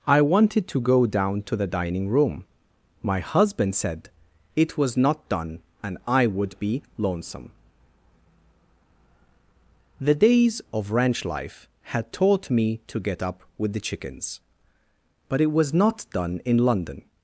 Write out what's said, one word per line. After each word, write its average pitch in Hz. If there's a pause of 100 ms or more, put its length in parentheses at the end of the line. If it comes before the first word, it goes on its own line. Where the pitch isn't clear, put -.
I 147
wanted 202
to 135
go 123
down 101
to -
the 101
dining 90
room. 110 (580)
My 95
husband 131
said 80 (460)
it 160
was 131
not 135
done 82 (240)
and 95
I 127
would 98
be 107 (160)
lonesome. 87 (2500)
The 143
days 233 (140)
of 101
ranch 120
life 73 (140)
had -
taught 190
me 110
to 110
get 92
up 92 (140)
with 101
the 107
chickens. - (880)
But 143
it 156
was 151
not 208
done 87
in 120
London. 101 (200)